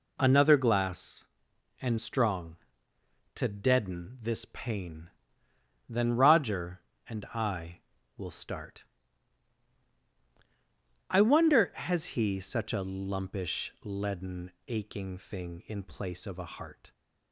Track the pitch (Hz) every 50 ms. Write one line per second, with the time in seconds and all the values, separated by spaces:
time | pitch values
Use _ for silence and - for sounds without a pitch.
0 | _ _ _ - 135 131 135 143 143 147 156 135 127 120 107 98 95 92 90 -
1 | - - - - - _ _ _ _ _ _ _ _ _ _ _ - 127 117 110
2 | - - - 135 120 107 98 90 85 82 80 _ _ _ _ _ _ _ _ _
3 | _ _ _ _ _ _ _ - 135 110 101 101 98 127 127 127 107 92 90 87
4 | 87 92 127 127 110 113 113 - - - - - - 127 110 101 92 87 80 80
5 | 82 - _ _ _ _ _ _ _ _ _ _ _ _ _ _ _ - 117 120
6 | 120 120 120 117 131 143 160 165 139 113 101 90 85 87 92 - _ _ _ _
7 | _ - 113 107 95 - - 117 110 104 95 85 82 82 87 _ _ _ _ _
8 | _ _ _ - 98 90 - - - - 98 80 78 76 _ - - _ _ _
9 | _ _ _ _ _ _ _ _ _ _ _ _ _ _ _ _ _ _ _ _
10 | _ _ _ _ _ _ _ _ _ _ _ _ _ _ _ _ _ _ _ _
11 | _ _ - 190 214 220 277 320 330 320 302 240 190 - - - 131 151 180 165
12 | - - - 123 110 101 95 95 - - - 117 107 - - 101 95 95 95 95
13 | 98 98 98 95 95 92 - 98 90 85 - - - - _ _ - 104 101 101
14 | 104 101 98 90 92 92 92 90 87 90 _ _ _ - 120 110 104 _ - 101
15 | 98 95 92 90 - - - 92 90 87 85 87 - - 107 101 95 - - -
16 | 104 92 87 - - 101 90 90 87 - - - - 78 - _ - - _ _
17 | _ _ _ _ _ _